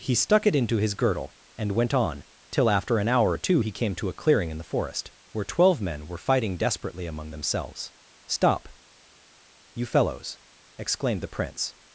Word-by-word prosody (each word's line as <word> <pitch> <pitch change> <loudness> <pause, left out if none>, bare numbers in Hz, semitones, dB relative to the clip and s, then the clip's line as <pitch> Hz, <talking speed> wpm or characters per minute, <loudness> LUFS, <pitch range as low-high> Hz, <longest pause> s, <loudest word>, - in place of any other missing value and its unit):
He 130 - 0
stuck 215 - +5
it 210 - +5
into 120 -4 +2
his 105 -1 +1
girdle, - - -1 0.2
and 105 -2 -2
went 120 +5 +1
on, 85 - +1 0.3
till 115 - +3
after 105 +4 +2
an 105 +1 0
hour 120 -2 +4
or - - -1
two 180 -4 +3
he 110 -6 +1
came 105 -2 -2
to 95 +2 -3
a - - -6
clearing 105 - +2
in 80 - -7
the 80 - -13
forest, - - -3 0.2
where 110 - -3
twelve 175 - +4
men 75 -6 -5
were 90 0 -8
fighting 120 -7 +1
desperately 90 0 -2
among 80 -1 -9
themselves. 75 -1 -4 0.3
"Stop, - - +2 1.1
you 120 - -3
fellows!" 120 - 0 0.4
exclaimed - - -1
the - - -7
prince. - - -4
110 Hz, 185 wpm, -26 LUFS, 90-125 Hz, 1.1 s, stuck